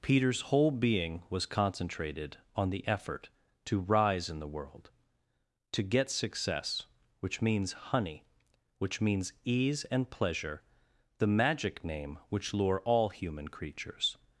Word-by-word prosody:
Peter's 130 -2 +4
whole 145 +4 +5
being 100 - +1
was 95 -1 0
concentrated 80 -7 -2 0.2
on 100 -1 +2
the 95 0 -4
effort - - -2 0.4
to 105 - +1
rise 100 -2 +4
in 80 -2 -7
the 75 - -8
world; 75 0 -11 0.8
to - - +1
get 130 +7 +3
success, 135 -1 -1 0.3
which 95 0 -4
means 105 -4 +2
honey, 75 -1 -2 0.5
which 95 0 -2
means 100 -4 +1
ease 130 +4 +2
and 130 -1 0
pleasure - - -2 0.6
the 110 - +4
magic 110 - +3
name 75 -2 -6
which 105 0 -2
lure 95 -2 +2
all 115 -2 +5
human 75 -6 -8
creatures. 75 -1 -3
100 Hz, 135 wpm, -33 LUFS, 85-120 Hz, 0.8 s, whole